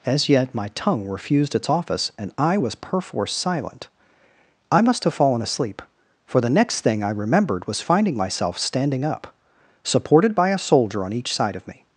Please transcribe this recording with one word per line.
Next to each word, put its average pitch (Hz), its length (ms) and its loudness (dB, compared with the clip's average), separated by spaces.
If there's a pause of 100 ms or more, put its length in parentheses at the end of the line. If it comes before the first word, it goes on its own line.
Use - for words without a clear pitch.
As 135 240 0
yet 131 260 2
my 104 140 -4
tongue 113 380 -2
refused 143 460 0
its - 160 -2
office, 156 480 -2
and 104 200 -8
I 165 200 2
was 135 200 -2
perforce - 580 -6
silent. 147 540 -6 (840)
I 190 100 6
must 233 220 2
have 160 100 2
fallen 131 280 2
asleep; 104 400 -6 (440)
for - 140 2
the 117 100 0
next 202 320 2
thing 107 220 2
I 101 60 0
remembered 107 580 0
was 107 140 -6
finding 185 360 2
myself 92 420 -2
standing 135 460 -2
up, - 300 -6 (480)
supported 170 540 4
by 185 140 2
a 190 80 -2
soldier 107 460 2
on 95 80 -6
each 120 220 -6
side 104 220 -2
of 95 100 -12
me. - 200 -18 (100)